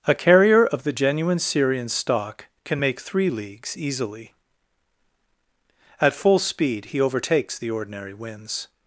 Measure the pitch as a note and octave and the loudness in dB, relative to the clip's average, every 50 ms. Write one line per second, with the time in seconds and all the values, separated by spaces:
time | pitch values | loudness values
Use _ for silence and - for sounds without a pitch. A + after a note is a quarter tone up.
0 | _ D3+ C#3+ - - F3 F3+ F#3 G3 G#3+ A3 A3+ A#3 - - B2+ - D3 C3 A2+ | _ 0 0 2 6 6 8 8 8 6 6 4 4 4 0 -2 -4 -4 -2 2
1 | C3+ C3+ D3 D#3 E3 F3 F3+ E3+ - - - D3+ C#3 C3 C3 B2+ A#2+ A#2 - - | 0 0 2 0 0 -2 -2 -2 -4 -2 0 2 2 2 0 -2 -4 -6 -6 -4
2 | - - B2+ A2 G#2 G#2+ - - - _ _ _ _ - D#3+ C#3+ D3 C3+ B2+ - | 0 0 0 0 -2 -6 -12 -16 -20 _ _ _ _ -6 -4 0 0 -2 -2 -4
3 | - - - F#3+ F#3+ F3+ B2+ A2 G#2 G2+ G2+ G#2+ - - - F#3+ D#3+ C#3+ C3+ B2 | -12 -4 -2 0 0 0 0 -2 -6 -10 -12 -14 -12 -12 -10 -8 -6 -6 -4 -4
4 | B2 G2+ G#2 A2+ A2+ - _ _ _ _ _ _ _ _ _ _ _ _ _ _ | -6 -6 -6 -12 -16 -20 _ _ _ _ _ _ _ _ _ _ _ _ _ _
5 | _ _ _ _ _ _ _ _ _ _ _ _ _ _ _ _ _ _ - _ | _ _ _ _ _ _ _ _ _ _ _ _ _ _ _ _ _ _ -4 _
6 | D3+ C#3+ - - - G3 G3 F#3 - - - - D#3+ C3+ A#2 G#2 - - - C#3 | 0 0 0 2 4 4 4 4 2 -4 -4 -2 -2 -2 -2 -4 -8 -6 -2 0
7 | C3+ C3 B2+ B2+ - - E3 D3+ B2+ - - - A#2+ A2+ A2 A2 G#2+ G#2 G#2 G2+ | 0 0 0 -2 -2 0 0 0 0 -4 -10 -8 -6 -6 -4 -6 -6 -8 -10 -12
8 | G2 G2 G2 G#2 A2+ A2+ G#2+ G#2+ G#2+ G#2+ - - - _ _ _ _ | -12 -12 -12 -12 -12 -14 -14 -14 -12 -10 -10 -10 -10 _ _ _ _